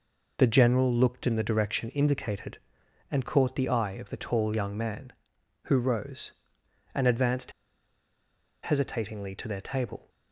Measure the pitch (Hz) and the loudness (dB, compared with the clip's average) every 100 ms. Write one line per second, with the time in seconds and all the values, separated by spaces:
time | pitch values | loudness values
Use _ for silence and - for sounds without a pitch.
0 | _ _ _ - 123 131 120 127 131 120 | _ _ _ 2 4 6 6 6 2 4
1 | 123 - 123 113 110 110 104 - 113 143 | 2 2 -2 0 0 0 0 -4 -4 0
2 | 143 139 - 101 - - _ _ _ _ | 2 2 -2 -6 -8 -14 _ _ _ _
3 | _ 139 - 135 131 - 127 120 101 101 | _ -4 2 2 2 0 0 0 -2 -6
4 | - 117 - 120 107 107 101 101 113 101 | -10 -8 -2 0 0 0 -2 -2 -4 -6
5 | 131 _ _ _ _ _ - 135 123 113 | -12 _ _ _ _ _ 0 2 2 -2
6 | - 127 - _ _ _ _ _ _ 139 | -4 -10 -12 _ _ _ _ _ _ 2
7 | 127 120 123 127 - - _ _ _ _ | 2 4 0 0 -6 -14 _ _ _ _
8 | _ _ _ _ _ _ - 139 135 - | _ _ _ _ _ _ -2 -2 0 -4
9 | 101 107 98 95 110 98 - 135 123 - | -6 -6 -8 -8 -6 -8 -4 -4 -4 -8
10 | _ _ _ | _ _ _